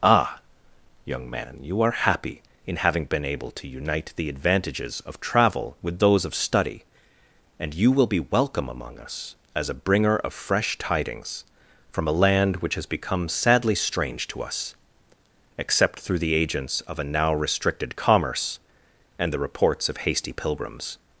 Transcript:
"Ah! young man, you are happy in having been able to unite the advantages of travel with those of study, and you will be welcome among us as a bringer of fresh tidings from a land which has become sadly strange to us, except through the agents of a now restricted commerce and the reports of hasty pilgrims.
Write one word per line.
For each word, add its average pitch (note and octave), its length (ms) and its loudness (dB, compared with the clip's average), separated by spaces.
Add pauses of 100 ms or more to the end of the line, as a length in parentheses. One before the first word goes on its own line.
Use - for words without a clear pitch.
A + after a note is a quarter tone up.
"Ah! - 380 4 (640)
young B1+ 240 -6
man, A#1+ 320 -10
you F2+ 220 -2
are A#3 260 2
happy - 340 -2 (220)
in F2+ 120 -4
having E2 280 2
been D2 200 -2
able C#2 260 -6
to - 160 -14
unite D2+ 480 -4
the D#2 140 -4
advantages C#2+ 720 -2
of - 180 -14
travel G#2+ 640 0
with F2 160 -4
those G2+ 260 6
of D2+ 80 -6
study, - 540 -2 (720)
and D#2 160 -6
you G#2+ 160 4
will C3+ 160 4
be G2 120 0
welcome F2 480 -2
among A#1 300 -12
us - 380 -14 (200)
as D2+ 140 -2
a C#2 60 -6
bringer G#2+ 420 2
of - 160 -4
fresh - 460 -2
tidings C2 680 -4 (420)
from E2 200 4
a D#2 120 2
land G2 380 6
which E2+ 180 -2
has E2 120 -6
become F2 420 -2
sadly A#2+ 460 4
strange C2 520 -4
to - 140 -10
us, - 340 -8 (840)
except - 400 2
through F2+ 200 -2
the D#2+ 140 0
agents D2+ 480 -2
of D#2+ 160 -10
a D#2 60 -4
now D2+ 280 2
restricted D2+ 640 -2
commerce - 640 2 (600)
and E2+ 120 0
the C#2+ 80 -4
reports C#2+ 480 0
of C#2+ 100 -6
hasty - 360 -2
pilgrims. A#1 640 -6 (240)